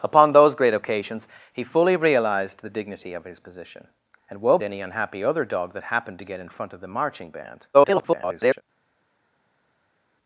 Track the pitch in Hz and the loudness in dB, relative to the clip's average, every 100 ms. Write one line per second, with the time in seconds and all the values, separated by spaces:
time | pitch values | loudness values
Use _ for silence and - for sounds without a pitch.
0 | - 156 151 143 147 139 127 107 - 107 | 4 6 8 8 6 4 0 0 -2 -6
1 | 101 110 - - - - 123 165 175 180 | -6 -12 -14 -20 -14 -12 -2 0 2 2
2 | 160 131 110 98 98 - 107 107 101 95 | 2 2 2 -2 -4 -10 -10 -10 -8 -12
3 | 92 85 90 85 95 90 82 - - _ | -12 -12 -14 -18 -20 -20 -18 -20 -20 _
4 | _ _ _ 101 113 175 101 98 95 101 | _ _ _ -2 2 2 0 -8 -8 -6
5 | 104 98 110 160 117 98 90 95 - 117 | -6 -4 -4 -2 -4 -4 -6 -10 -6 -6
6 | 113 90 98 92 87 - 104 90 92 110 | -6 -16 -14 -12 -14 -12 -14 -12 -12 -6
7 | 143 - 85 78 57 - - 139 143 196 | -6 -8 -16 -16 -18 -20 2 6 6 2
8 | - 170 90 85 123 - _ _ _ _ | 0 -2 -2 -2 -2 -2 _ _ _ _
9 | _ _ _ _ _ _ _ _ _ _ | _ _ _ _ _ _ _ _ _ _
10 | _ _ | _ _